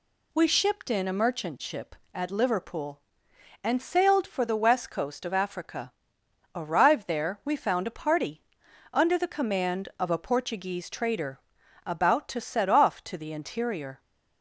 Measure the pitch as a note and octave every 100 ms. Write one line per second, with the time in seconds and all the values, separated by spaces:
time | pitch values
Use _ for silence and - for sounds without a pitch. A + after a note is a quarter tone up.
0 | _ _ _ D#4 D#4+ - G4 G4+ - G#3
1 | F#3 F#3+ A3+ B3 F3+ C3+ - C#3+ - -
2 | _ - F3+ G3+ B3 G#3 - E3+ D3 C#3
3 | _ _ _ _ - - A3+ B3 - F4+
4 | G4 G4 F#4 - A3+ A3 A3 B3 - -
5 | C#3+ - F3 F#3+ G3+ - - D3+ C3+ _
6 | _ _ _ _ _ F3+ D#3 E3 C4+ D4
7 | F#3 D#3 D#3+ G3+ - D4 - F3+ G3+ -
8 | D4+ E4 F#3+ D#3 _ _ _ - - -
9 | E4 F4 F4 - A#3 F#3+ F3+ F#3 G3 -
10 | F3 E3 - B3 B3 G#3+ F#3 F3+ - -
11 | A#3 A3 C#3+ C3+ _ _ _ - - E3
12 | F3 B3+ - A#3+ - A#3 F#3+ B3 A3+ -
13 | - E3 D#3 D#3 D3 - A#3+ F#3 C#3 C3+
14 | _ _ _ _